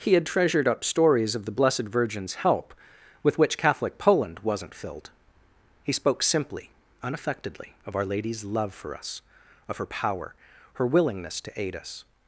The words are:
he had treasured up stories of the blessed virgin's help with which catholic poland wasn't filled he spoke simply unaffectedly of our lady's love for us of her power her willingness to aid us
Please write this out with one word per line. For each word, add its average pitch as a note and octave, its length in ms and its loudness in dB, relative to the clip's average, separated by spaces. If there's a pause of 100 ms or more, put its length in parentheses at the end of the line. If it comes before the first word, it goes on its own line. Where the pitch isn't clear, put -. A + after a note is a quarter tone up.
he G#3 120 4
had E3+ 120 6
treasured E3 420 2
up A#2 160 0
stories B2 520 4
of G#2 100 -6
the A2 60 -4
blessed B2+ 320 2
virgin's G#2+ 500 -2
help - 400 0 (480)
with D3 160 2
which D#3 220 2
catholic C#3 400 0
poland C3+ 420 2
wasn't G2+ 340 -4
filled - 380 -14 (720)
he - 80 -2
spoke - 320 0
simply - 480 -2 (320)
unaffectedly - 720 -8 (100)
of F#2+ 120 -6
our G2+ 80 0
lady's G#2 400 -4
love G#2 280 -4
for D2 220 -12
us - 260 -12 (460)
of - 80 -6
her G#2 100 -6
power F#2+ 500 -6 (400)
her B2+ 120 0
willingness A#2+ 540 0
to - 200 -10
aid F#2 140 -6
us - 300 -14 (240)